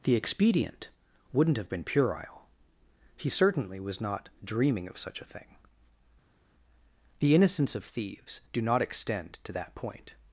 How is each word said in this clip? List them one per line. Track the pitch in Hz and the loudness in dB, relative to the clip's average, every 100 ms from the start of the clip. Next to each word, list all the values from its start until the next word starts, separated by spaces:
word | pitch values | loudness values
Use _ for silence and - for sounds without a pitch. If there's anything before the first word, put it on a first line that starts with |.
The | - | 2
expedient | 117 - - 214 185 - - - _ _ _ _ | 2 2 2 4 4 -2 -8 -18 _ _ _ _
wouldn't | 127 160 117 | 2 4 2
have | 92 | -2
been | 90 | -6
puerile. | - 143 120 78 - - _ _ _ _ _ _ _ | 0 2 2 -2 -10 -18 _ _ _ _ _ _ _
He | - - | -6 -2
certainly | - 190 151 98 95 | 2 2 2 -6 -6
was | 98 92 | -6 -4
not | 107 101 - _ | -4 -6 -8 _
dreaming | 101 110 139 107 90 | -6 0 2 0 -4
of | - | -8
such | - - | -8 -10
a | |
thing. | - - - - - _ _ _ _ _ _ _ _ _ _ _ _ _ _ _ | -14 -16 -18 -20 -20 _ _ _ _ _ _ _ _ _ _ _ _ _ _ _
The | 147 | 4
innocence | 156 190 - 135 | 6 6 4 0
of | 107 | -2
thieves | - - 101 98 - - - | -6 -6 -6 -8 -8 -10 -4
do | 120 | -2
not | 113 123 | 0 0
extend | 110 - - 104 80 - | 0 -6 -4 -4 -6 -14
to | - | -10
that | 90 85 | -8 -10
point. | - 110 - - - - | -10 -10 -10 -20 -20 -20